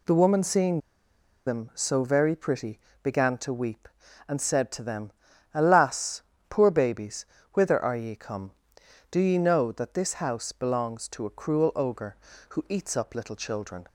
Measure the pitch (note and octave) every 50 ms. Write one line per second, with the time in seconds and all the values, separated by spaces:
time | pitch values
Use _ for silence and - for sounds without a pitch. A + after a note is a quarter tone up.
0 | _ - E3+ E3 F3+ F#3+ G3+ G3 F#3 - - G3+ F#3 F3+ F3 D#3 - _ _ _
1 | _ _ _ _ _ _ _ _ _ C3 A#2+ A#2 A2 A#2 _ - - - C#3+ C3+
2 | C3 B2 C#3+ C#3+ D3+ D#3 E3 - - - C3 - - A2 G#2+ _ _ _ _ _
3 | _ C#3 - C#3+ C3 B2+ B2+ B2 - - B2+ A#2+ B2 A#2 G#2+ _ _ - _ _
4 | _ - - - - - C#3+ C#3+ - - D#3 C3+ B2+ - - - A2+ A#2 A2 G#2
5 | G#2+ G#2 _ _ _ _ _ _ _ _ - D3+ D#3 E3+ F#3 F3 D3 B2+ - -
6 | - - - - _ _ _ _ _ _ - - G#3 G#3 E3 D#3 C3 A#2+ A2+ A2
7 | G#2 G2+ - - - _ _ _ _ _ _ G3 G3 E3+ D#3+ - - B2 B2 A#2
8 | A2+ A2+ G#2+ _ - - A2 G2 F#2+ F#2+ _ _ _ _ _ - _ _ - _
9 | _ _ - F3 F#3+ F#3 F3+ F3+ F3 F3 E3+ D#3 B2 A2+ A2 - A#2+ - _ F3+
10 | F#3 - - - E3+ C3+ A#2+ A2+ - - - _ B2+ B2+ B2 B2 A#2+ A#2 A2+ A2+
11 | - - - - A2+ G#2 _ - - - D3+ D#3 D#3+ D#3+ - - C#3 B2+ A2+ -
12 | A2 G#2 - _ _ - - - - _ - D#3+ - _ G3 F#3+ - - - C3
13 | A2 _ - A#2 G#2+ - G#2+ - - - A2 G#2 G2+ - - F2+ F2 -